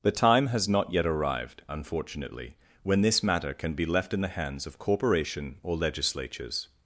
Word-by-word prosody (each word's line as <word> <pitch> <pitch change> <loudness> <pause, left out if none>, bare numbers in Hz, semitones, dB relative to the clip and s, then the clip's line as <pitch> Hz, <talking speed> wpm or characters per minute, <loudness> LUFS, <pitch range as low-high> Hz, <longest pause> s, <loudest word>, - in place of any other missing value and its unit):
The 105 - +4
time 120 +6 +6
has 115 -5 +1
not 100 -2 +2
yet 85 -2 +2
arrived, 70 -7 -2
unfortunately, 70 -4 -7 0.3
when 95 0 +3
this 110 +1 +5
matter 80 -6 0
can 80 +2 -5
be 85 +3 -1
left 95 +3 0
in 100 - 0
the 95 - 0
hands 70 -6 -6
of - - -14
corporation 75 -8 0
or 85 -2 -3
legislatures. 80 -2 -2
85 Hz, 175 wpm, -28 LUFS, 75-100 Hz, 0.3 s, time